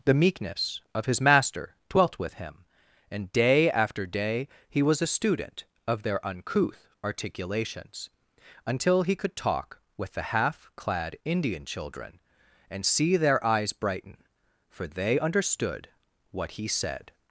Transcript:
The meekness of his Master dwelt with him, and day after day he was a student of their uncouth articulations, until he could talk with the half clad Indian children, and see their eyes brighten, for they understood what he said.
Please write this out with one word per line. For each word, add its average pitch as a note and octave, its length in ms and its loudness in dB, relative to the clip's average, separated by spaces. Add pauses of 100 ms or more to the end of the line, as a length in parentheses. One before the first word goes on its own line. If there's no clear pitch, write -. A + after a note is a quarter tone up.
The C#3 100 6
meekness D3 640 0 (140)
of A2 100 -2
his B2 160 0
Master C3 540 4 (120)
dwelt F#3 300 4
with E2 180 -6
him, D#2+ 300 -12 (460)
and G2+ 200 -6
day C3+ 380 6
after G#2+ 380 0
day G#2+ 400 -4 (200)
he C#3+ 140 0
was D3 200 4
a E3+ 60 0
student - 580 -4 (220)
of A#2 140 -2
their G#2 240 -2
uncouth - 640 -2 (160)
articulations, G2+ 1040 -6 (560)
until F3+ 380 2
he F#3 120 0
could F#3+ 200 -6
talk - 440 -4 (180)
with F#2+ 160 -8
the - 180 -6
half A#2+ 440 -2
clad E2+ 480 -4
Indian C#3 420 -2
children, C2+ 540 -10 (500)
and F#2+ 140 -8
see E3+ 320 2
their D3 300 4
eyes A2 280 0
brighten, F#2+ 440 -4 (520)
for - 180 -8
they F#2+ 320 0
understood D#3 720 -2 (420)
what F2 200 -6
he G#2+ 160 -8
said. - 440 -6 (200)